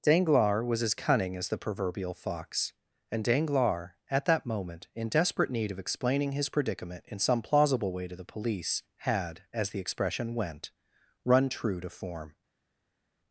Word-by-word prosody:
Danglar 150 - +5
was 120 -1 0
as 115 -2 +2
cunning 95 -1 +2
as 90 - -3
the - - -2
proverbial 95 -3 -3
fox; - - -3 0.4
and 110 -1 -1
Danglar, 120 - +2
at 135 +1 +1
that 160 -5 +3
moment, 95 -7 -5
in 115 0 -3
desperate 155 +1 +3
need 110 -4 -1
of 95 - -8
explaining 135 +8 0
his 145 +1 0
predicament 95 - -3
in 105 - -8
some 120 +3 +3
plausible 130 -6 +4
way 90 0 -5
to 90 - -10
the 90 - -11
police, 105 -2 -2
had, 85 -3 -2
as 110 -3 -1
the 100 -1 -5
expression 100 +6 -2
went, 85 -10 -4 0.5
run 130 +2 +6
true 100 -8 -2
to 90 0 -8
form. 85 -4 -9
110 Hz, 160 wpm, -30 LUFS, 90-125 Hz, 0.5 s, run